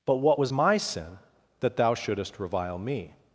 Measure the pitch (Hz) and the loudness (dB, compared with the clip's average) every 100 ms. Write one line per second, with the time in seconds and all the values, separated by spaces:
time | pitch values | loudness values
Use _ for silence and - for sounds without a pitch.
0 | - 131 143 143 131 135 165 208 - - | 0 2 4 4 2 2 4 2 0 -8
1 | 80 95 _ _ _ _ 123 - 117 120 | -10 -16 _ _ _ _ -2 2 2 2
2 | - 101 95 - 92 92 90 90 110 135 | -2 -4 -4 -6 -4 -2 -2 -6 -6 -6
3 | 80 67 _ | -8 -18 _